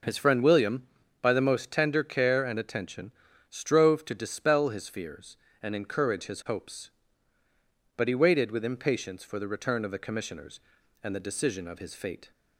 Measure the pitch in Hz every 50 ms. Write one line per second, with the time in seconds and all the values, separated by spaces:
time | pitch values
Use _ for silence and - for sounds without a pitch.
0 | - 117 107 - - 143 135 120 120 151 170 156 110 101 117 131 - _ _ _
1 | _ _ _ _ - 123 123 131 131 135 131 113 - _ - - 156 151 143 156
2 | 151 - - 139 127 127 127 135 135 123 110 110 107 - - 113 92 - - -
3 | - - _ _ _ _ _ _ _ _ - - - - 151 160 160 160 156 151
4 | - - 117 95 113 - - - _ 156 151 147 147 131 107 98 - - - 104
5 | 87 78 71 - - - - _ _ _ _ _ - 107 104 101 101 - - 156
6 | 147 123 104 90 - - 101 - - - 113 90 - - - - - - _ _
7 | _ _ _ _ _ _ _ _ _ _ _ _ _ _ _ _ _ _ _ -
8 | 120 120 123 127 156 180 175 147 123 104 110 117 107 120 127 127 - 143 127 117
9 | - 95 92 90 - - - 101 101 101 104 - - 131 123 117 107 101 95 95
10 | - - 110 110 104 - 95 78 73 76 - - _ _ _ _ _ _ _ _
11 | - 107 98 98 95 101 95 - - 135 98 95 87 85 85 - 90 85 - -
12 | - 98 85 - - _ _ _ _ _ _